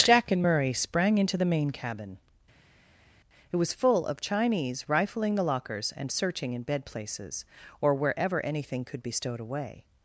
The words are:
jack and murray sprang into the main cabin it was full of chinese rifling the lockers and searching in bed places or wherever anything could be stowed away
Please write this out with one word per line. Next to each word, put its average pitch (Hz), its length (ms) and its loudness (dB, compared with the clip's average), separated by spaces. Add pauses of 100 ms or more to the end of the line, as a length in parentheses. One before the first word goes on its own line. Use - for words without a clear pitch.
jack 233 280 6
and 180 120 4
murray 151 320 4
sprang 196 460 2
into 190 180 2
the 180 80 2
main 156 260 2
cabin 104 480 -8 (1300)
it 180 60 2
was 170 160 0
full 240 320 4
of - 160 -4
chinese 202 680 -2
rifling 208 480 0
the 196 80 0
lockers 127 540 -2
and 135 160 -6
searching 156 400 -2
in 120 100 -6
bed 143 220 -4
places - 600 -10 (360)
or 143 120 4
wherever 147 520 0
anything 139 400 -4
could 123 180 -10
be 120 80 -6
stowed 120 300 -4
away 127 420 -8 (220)